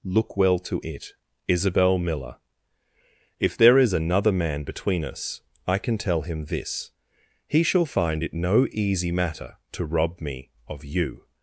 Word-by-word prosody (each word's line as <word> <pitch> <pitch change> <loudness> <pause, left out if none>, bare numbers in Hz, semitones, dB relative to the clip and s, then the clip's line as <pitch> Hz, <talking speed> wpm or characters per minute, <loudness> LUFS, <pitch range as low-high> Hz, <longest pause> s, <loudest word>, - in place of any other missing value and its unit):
Look 105 +4 0
well 95 -2 +4
to 90 - -5
it, - - -9 0.3
Isabel 90 0 +3
Miller. 75 -8 -4 1.0
If - - 0
there 120 +3 +8
is 125 -7 +5
another 95 +5 +2
man 80 -6 -1
between 85 +3 -2
us, - - -6 0.3
I 95 +1 +2
can 115 +2 -2
tell 90 -7 -1
him 80 -1 -6
this - - -5 0.6
he 155 +3 +3
shall 175 +1 +3
find 80 - -1
it 80 - -4
no 90 +10 +3
easy 95 -5 -1
matter 85 -3 -3
to - - -5
rob 80 +1 -1
me 65 -4 -7 0.2
of 75 0 -10
you!" 80 +2 -3
90 Hz, 160 wpm, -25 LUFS, 80-100 Hz, 1.0 s, there